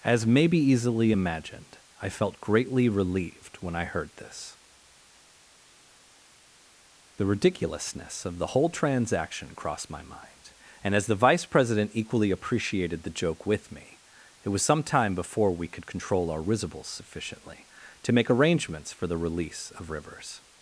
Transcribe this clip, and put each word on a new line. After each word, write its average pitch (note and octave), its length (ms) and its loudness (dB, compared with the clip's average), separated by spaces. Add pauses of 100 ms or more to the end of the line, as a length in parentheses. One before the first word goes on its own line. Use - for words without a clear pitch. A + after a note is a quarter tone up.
As A2+ 220 2
may C3 220 6
be E3+ 100 4
easily A#2+ 540 4
imagined, F2+ 680 -2 (220)
I G2 80 -6
felt G2+ 320 -4
greatly B2 480 2
relieved F#2 680 -2
when F2 180 -6
I E2+ 80 -2
heard D#2+ 320 -6
this. - 400 -16 (2500)
The G2+ 80 0
ridiculousness - 1000 -2
of F2 140 -6
the E2+ 100 -2
whole D3+ 220 2
transaction A2+ 840 -2
crossed - 360 -8
my D2 120 -10
mind, - 520 -20 (280)
and G2+ 140 0
as G#2 100 2
the G#2 140 0
Vice C#3 240 6
President A2+ 500 2
equally A2 380 0
appreciated F2 720 -2
the - 60 -6
joke E2 360 -4
with G#2 240 -2
me, - 300 -20 (420)
it - 60 -6
was G2 140 0
some D3+ 220 2
time A2+ 300 2
before F#2+ 380 0
we E2+ 160 -4
could - 180 -14
control F2+ 440 -2
our D#2 100 -4
risibles E2 460 -2
sufficiently - 840 -14 (340)
to - 120 2
make A#2 160 4
arrangements C3 640 2
for - 120 -6
the F2 120 -2
release E2 540 -4
of D#2+ 200 -14
Rivers. - 520 -12 (200)